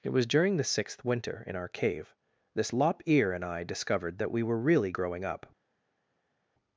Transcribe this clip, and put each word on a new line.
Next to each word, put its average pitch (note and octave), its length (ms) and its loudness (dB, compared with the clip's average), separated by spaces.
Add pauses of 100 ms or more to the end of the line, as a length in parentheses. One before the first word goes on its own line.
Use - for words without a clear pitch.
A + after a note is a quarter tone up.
It C#3 60 -2
was C3 160 2
during E3+ 320 2
the C#3 60 0
sixth - 420 -4
winter B2 400 -2
in F#2 100 -8
our F2+ 120 -6
cave - 460 -4 (400)
this - 200 0
Lop C#3+ 320 2
Ear C3 260 4
and F2+ 140 -4
I F2 180 -4
discovered F2+ 540 -2
that G#2 140 -2
we A#2 120 0
were A2+ 140 0
really A#2+ 340 4
growing F2+ 340 -4
up. E2+ 220 -6 (1300)